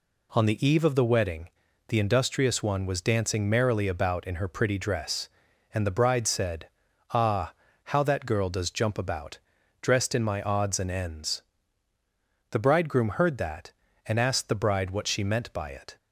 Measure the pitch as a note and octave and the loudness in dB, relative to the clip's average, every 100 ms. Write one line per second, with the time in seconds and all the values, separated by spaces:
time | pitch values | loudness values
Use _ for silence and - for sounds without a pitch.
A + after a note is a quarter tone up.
0 | _ _ _ A#2+ G#2+ A2 C3+ D#3 D#3 C3+ | _ _ _ 2 4 4 4 4 4 2
1 | A#2+ A#2 G2+ D#2+ E2+ _ _ _ - A2+ | 4 4 2 -4 -12 _ _ _ -2 0
2 | G2+ B2 C3 - C3 - G#2+ G2 F#2+ F#2 | 4 2 2 0 0 2 -2 -2 -2 -2
3 | - A2+ A2 A2 G#2 A2+ B2+ G#2+ G2+ F2+ | 0 0 0 0 2 2 2 2 0 0
4 | F#2+ F2 F#2 F2 G2 - A2 G2 G2+ F2 | 0 -2 -6 -6 -6 -2 -2 0 -2 -4
5 | D2+ - - _ _ _ _ A2 G2+ F#2 | -4 -8 -10 _ _ _ _ -2 0 2
6 | B2 B2+ A2 - F#2 E2 - _ _ _ | 2 2 -2 -2 -4 -6 -12 _ _ _
7 | _ A#2+ A2+ G2+ E2 _ _ _ - C#3+ | _ 2 2 0 -4 _ _ _ -2 0
8 | C#3+ C#3+ B2 G#2 F#2+ F#2 F2 - A2 G2 | 2 0 0 0 0 -2 -4 -2 -2 -2
9 | F#2 D#2+ D2 - _ _ _ _ - B2+ | -6 -6 -8 -18 _ _ _ _ 2 2
10 | - B2+ A2 G2+ G2+ G2+ G2+ G2 F#2 F#2 | 2 0 0 -2 0 0 0 -2 -2 -4
11 | F2 D#2 D#2 - _ _ _ _ _ _ | -4 -8 -8 -8 _ _ _ _ _ _
12 | _ _ _ _ _ A2+ B2 D#3+ D#3 C3 | _ _ _ _ _ 0 4 2 2 0
13 | A2 - F3 B2+ E2 D#2 - _ _ _ | 0 2 0 0 -6 -8 -16 _ _ _
14 | - A2+ B2+ B2 - G#2+ G#2+ G2 F#2+ G2 | -2 0 0 -2 -4 0 2 0 -2 -4
15 | - - G2+ A2 A#2 F2 D2 C2+ - - | -4 -4 0 -2 -4 -8 -8 -12 -18 -20
16 | _ | _